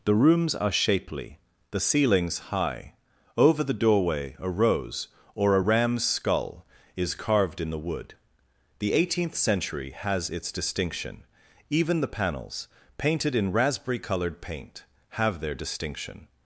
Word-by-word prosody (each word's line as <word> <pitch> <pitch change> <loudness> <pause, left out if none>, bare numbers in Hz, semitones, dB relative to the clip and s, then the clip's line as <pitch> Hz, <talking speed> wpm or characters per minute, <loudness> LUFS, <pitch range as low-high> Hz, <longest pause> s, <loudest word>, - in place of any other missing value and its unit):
The 105 - +4
rooms 160 +6 +5
are 105 -1 0
shapely, 95 +1 0 0.3
the - - -3
ceilings 100 - +3
high; - - -3 0.4
over 150 0 +6
the 135 -2 -1
doorway 85 - +2
a 95 - -3
rose, 110 +6 +1 0.3
or 100 -1 +3
a - - +5
ram's 115 +4 +3
skull, 120 - 0 0.3
is 90 -2 -2
carved 100 -6 +1
in 80 -1 -3
the 80 -1 -5
wood. 80 +1 -7 0.6
The 105 0 -1
eighteenth 175 -1 +1
century 80 - 0
has 95 +4 -3
its - - -5
distinction. - - -3 0.4
Even 165 +2 +2
the 135 - -3
panels, 85 - -4 0.3
painted 150 -1 +1
in 100 -5 +1
raspberry 125 +2 +1
coloured 90 -7 -3
paint, - - -11 0.3
have 110 -7 0
their 75 -2 -4
distinction... - - -7
105 Hz, 140 wpm, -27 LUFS, 90-130 Hz, 0.6 s, over